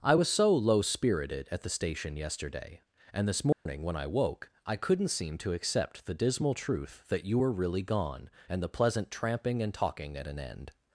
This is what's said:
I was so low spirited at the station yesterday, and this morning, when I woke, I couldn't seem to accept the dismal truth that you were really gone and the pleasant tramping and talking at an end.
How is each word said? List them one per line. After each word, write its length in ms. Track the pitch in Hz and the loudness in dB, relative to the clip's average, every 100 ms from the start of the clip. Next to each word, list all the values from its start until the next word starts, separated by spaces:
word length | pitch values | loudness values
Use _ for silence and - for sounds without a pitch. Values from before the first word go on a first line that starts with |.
I 120 | 139 | 6
was 160 | 160 175 | 6 6
so 260 | - 214 | 4 6
low 260 | 165 110 107 | 6 6 4
spirited 680 | 98 - 123 85 71 69 - | 4 0 2 2 -2 -6 -6
at 120 | 90 | -6
the 60 | - | -4
station 460 | - 87 76 80 | -2 -2 -2 -6
yesterday, 640 | 76 76 - 73 69 - - _ _ - | -4 -6 -6 -6 -8 -10 -16 _ _ -8
and 160 | - 104 | 0 0
this 160 | 95 | 2
morning, 400 | 143 - - 69 | 2 2 -2 -4
when 140 | 82 80 | -4 -2
I 100 | 71 | -2
woke, 420 | 110 98 71 - _ | 0 0 -2 -16 _
I 120 | - 107 | -6 -4
couldn't 320 | - 185 196 | 0 0 2
seem 280 | - 82 80 | -2 -4 -4
to 120 | 101 | -4
accept 540 | 87 - 117 - - | -2 0 0 -2 -6
the 80 | - | -8
dismal 400 | 85 120 123 147 | 0 0 2 0
truth 500 | 123 - 95 71 - - | 0 -2 -2 -4 -14 -4
that 160 | 92 | -4
you 120 | 90 | 0
were 160 | 117 131 | 2 2
really 300 | 98 90 92 | 2 0 0
gone 480 | 95 107 78 65 - - - | 0 0 0 -6 -14 -20 -6
and 120 | 92 | -4
the 60 | 85 | -4
pleasant 420 | - 120 110 98 | 2 2 2 -4
tramping 520 | - 113 117 123 123 | -4 -2 0 0 0
and 120 | 107 | -2
talking 440 | - 90 - 73 71 | 0 -2 -2 -10 -8
at 100 | 78 | -8
an 100 | 71 | -8
end. 340 | 65 - 69 _ _ | -8 -10 -14 _ _